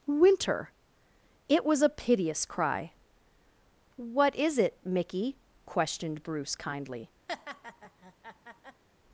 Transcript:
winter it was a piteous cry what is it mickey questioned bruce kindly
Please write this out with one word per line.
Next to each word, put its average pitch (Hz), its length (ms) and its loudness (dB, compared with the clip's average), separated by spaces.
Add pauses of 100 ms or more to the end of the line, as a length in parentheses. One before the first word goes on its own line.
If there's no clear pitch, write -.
winter 294 640 4 (720)
it 320 160 4
was 294 200 2
a 294 60 4
piteous 190 580 0
cry 147 460 -4 (1040)
what 254 400 2
is 294 200 0
it 202 280 2
mickey 185 560 -2 (240)
questioned 156 580 -4
bruce 151 320 -6
kindly 135 560 -10 (2000)